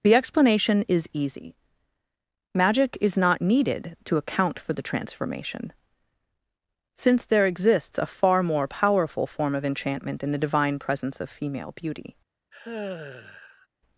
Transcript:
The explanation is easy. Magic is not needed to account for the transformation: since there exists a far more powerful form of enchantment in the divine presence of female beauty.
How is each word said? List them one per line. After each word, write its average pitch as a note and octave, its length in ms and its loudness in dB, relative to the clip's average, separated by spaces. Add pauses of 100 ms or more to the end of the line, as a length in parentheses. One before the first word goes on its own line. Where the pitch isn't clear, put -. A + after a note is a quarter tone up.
The G#3 120 8
explanation A3 720 4
is E3+ 260 0
easy. C#3 420 -6 (1000)
Magic A3 440 2
is G3+ 180 2
not F3+ 220 2
needed F3+ 560 0 (100)
to E3 120 2
account F3 400 -2
for - 160 -6
the D3+ 80 -4
transformation: - 920 -8 (1200)
since B3 260 2
there G#3+ 220 4
exists F#3 540 0
a - 80 -2
far F#3 340 2
more D3+ 260 0
powerful F3+ 640 0
form C#3+ 260 -2
of C#3 120 -4
enchantment C#3 580 -4
in C#3+ 80 -4
the D3 160 -2
divine C#3+ 320 0
presence C#3 400 -6
of - 100 -8
female C3+ 440 -8
beauty. - 420 -12 (1800)